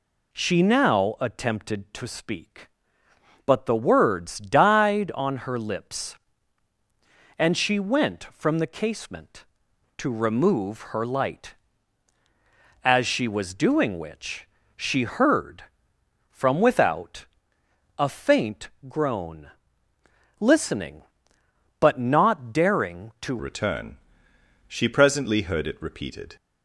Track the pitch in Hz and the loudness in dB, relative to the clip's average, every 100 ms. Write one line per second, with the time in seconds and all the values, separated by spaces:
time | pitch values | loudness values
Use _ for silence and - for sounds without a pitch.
0 | _ _ _ - - 175 185 254 240 107 | _ _ _ -8 0 2 4 4 4 2
1 | 98 - 123 - 120 107 - 104 95 - | 0 -2 -6 -4 -4 -4 -4 -8 -8 -12
2 | 120 - - 90 - - - _ _ _ | -12 -12 -8 -10 -10 -20 -20 _ _ _
3 | _ _ _ _ - 131 - 113 135 269 | _ _ _ _ 0 2 2 0 4 4
4 | 151 90 85 - 104 139 190 214 208 208 | 4 0 -6 -14 0 4 6 6 2 0
5 | 190 - 135 135 131 123 107 87 - - | -4 -4 -4 -6 -6 -6 -4 -6 -8 -12
6 | - - _ _ _ _ _ _ _ _ | -12 -14 _ _ _ _ _ _ _ _
7 | _ _ _ - 160 175 - 202 196 277 | _ _ _ 0 2 2 0 -2 0 2
8 | 185 87 - _ 160 160 160 - 214 214 | 0 -2 -18 _ 0 0 -2 -4 -4 -4
9 | - 85 - - _ _ _ _ _ - | -10 -16 -16 -20 _ _ _ _ _ -8
10 | 147 113 113 113 180 147 95 110 - 110 | -6 0 0 2 2 2 -2 -8 -8 -6
11 | 117 135 110 - - _ _ _ _ _ | -4 -2 -2 -4 -20 _ _ _ _ _
12 | _ _ _ _ _ _ _ _ - 127 | _ _ _ _ _ _ _ _ 2 2
13 | 117 - 120 104 90 95 180 302 147 87 | 2 -2 -2 -2 -6 -2 0 2 0 -4
14 | 78 - - - - _ _ - - 135 | -10 -12 -12 -12 -16 _ _ -10 -4 -2
15 | 113 - 285 156 - 87 - _ _ _ | -2 2 2 2 -2 -20 -20 _ _ _
16 | _ _ _ _ 131 147 233 240 101 80 | _ _ _ _ 0 4 4 4 2 0
17 | 87 - - _ _ _ _ _ _ - | -10 -18 -20 _ _ _ _ _ _ -4
18 | 143 - - 285 110 104 - _ 135 156 | -4 -2 2 2 2 -8 -16 _ -10 -4
19 | 147 107 82 80 71 _ _ _ _ _ | -2 -2 -6 -12 -18 _ _ _ _ _
20 | _ _ _ _ 214 311 - 113 76 76 | _ _ _ _ 4 4 2 -6 -6 -12
21 | _ _ _ _ _ _ _ _ 151 131 | _ _ _ _ _ _ _ _ 2 2
22 | 123 147 208 175 123 147 180 190 95 87 | 2 4 4 2 -4 0 2 0 -2 -6
23 | 110 _ - 117 69 - 104 65 55 - | -16 _ -8 -6 -6 -4 -4 -4 -8 -18
24 | _ _ _ _ _ _ _ - 117 131 | _ _ _ _ _ _ _ -4 -2 4
25 | 143 143 120 107 95 82 73 - 76 - | 4 4 -2 -2 0 -4 -4 -8 -12 -10
26 | 67 - 50 - _ _ | -12 -12 -18 -20 _ _